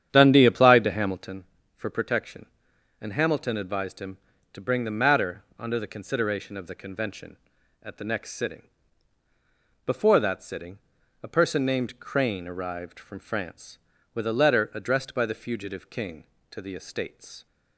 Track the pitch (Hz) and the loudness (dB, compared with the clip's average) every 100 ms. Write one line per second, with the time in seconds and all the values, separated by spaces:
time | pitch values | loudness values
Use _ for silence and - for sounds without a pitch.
0 | _ 139 139 139 123 - 127 123 107 95 | _ 8 8 8 6 8 8 8 4 -2
1 | 101 95 - 95 92 _ _ _ 107 - | -4 -4 -10 -14 -16 _ _ _ -6 -6
2 | - 117 - - - _ _ _ _ _ | -2 -4 -4 -20 -20 _ _ _ _ _
3 | 107 104 160 147 127 110 92 98 95 - | -8 -2 0 0 -2 -4 -4 -4 -4 -8
4 | 98 92 _ _ _ - 98 127 117 107 | -12 -12 _ _ _ -12 -4 -2 -2 0
5 | 131 143 92 90 _ - 117 117 104 107 | 2 4 0 -6 _ -12 -6 -4 -6 -12
6 | - 127 107 101 - 101 87 90 98 95 | -6 -2 -2 -4 -6 -12 -12 -12 -12 -8
7 | 110 - 82 80 _ _ _ _ 107 - | -8 -8 -18 -20 _ _ _ _ -18 -12
8 | 107 113 - - 110 78 _ _ _ _ | -6 -6 -8 -8 -8 -8 _ _ _ _
9 | _ _ _ _ _ _ _ _ - 127 | _ _ _ _ _ _ _ _ -6 0
10 | 214 190 104 92 - 85 85 98 _ _ | 4 4 2 -4 -8 -12 -12 -16 _ _
11 | _ _ - 165 170 147 131 131 120 - | _ _ -2 0 2 2 0 -2 -4 -8
12 | - 139 127 95 87 90 90 87 87 - | -4 -2 0 -2 -8 -8 -6 -8 -10 -16
13 | - 98 - 107 85 - - - _ _ | -16 -16 -6 -6 -6 -12 -20 -20 _ _
14 | _ 117 110 117 147 120 107 110 101 131 | _ -6 -4 2 4 4 0 -6 -2 -2
15 | - - 110 110 - 117 101 92 - - | -2 -4 -2 -4 -6 -8 -6 -10 -10 -8
16 | 98 76 _ _ _ - 98 90 - - | -8 -10 _ _ _ -14 -10 -12 -10 -8
17 | 90 _ - - _ _ _ | -8 _ -20 -20 _ _ _